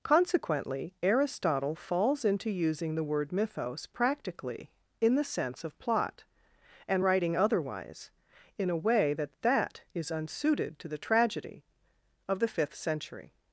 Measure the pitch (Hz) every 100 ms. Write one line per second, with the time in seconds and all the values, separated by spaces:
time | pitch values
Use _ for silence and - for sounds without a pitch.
0 | - 311 359 - - 147 - 135 160 _
1 | 185 240 285 - 175 135 139 160 - 180
2 | 220 285 214 196 226 185 160 156 160 156
3 | 151 151 147 180 214 - 123 131 - -
4 | 247 294 - - 127 117 - _ _ _
5 | 226 262 294 - 127 - 156 _ - 220
6 | 104 - - _ _ _ _ - - 185
7 | 190 185 170 165 214 214 139 98 64 -
8 | - _ _ - - - 185 170 190 233
9 | 147 147 143 _ 226 262 151 - _ 175
10 | 156 160 156 - 302 254 131 - 147 151
11 | - 220 233 160 - 147 _ _ _ _
12 | _ _ - 196 226 - 147 - 175 156
13 | - 110 - _ _